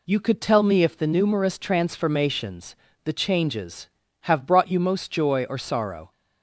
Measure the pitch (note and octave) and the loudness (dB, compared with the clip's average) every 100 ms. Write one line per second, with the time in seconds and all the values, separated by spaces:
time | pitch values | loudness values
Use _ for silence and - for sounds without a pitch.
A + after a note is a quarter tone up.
0 | - G3+ G#3+ A3 - G#3+ G3+ G3 E3 - | -2 0 2 0 4 4 6 4 2 2
1 | D#3 E3+ G#3 G#3 F#3+ - - F3+ E3+ - | 0 2 0 0 -2 -4 -2 0 0 -2
2 | D#3+ D3+ D3 - G#2 F2+ - - _ _ | -2 0 0 -2 -8 -10 -16 -20 _ _
3 | - D3+ - F3+ D#3 A2 F2 - - _ | -8 -6 -2 0 0 -4 -10 -14 -20 _
4 | _ _ - D#3 B2+ F3+ F3+ F3+ F3+ F#3+ | _ _ -2 -2 4 4 4 0 0 -2
5 | - - D3 C3+ B2 C3 - B2+ G#2+ E2 | -4 0 0 0 -2 -8 -4 -4 -4 -8
6 | D#2+ _ _ _ | -14 _ _ _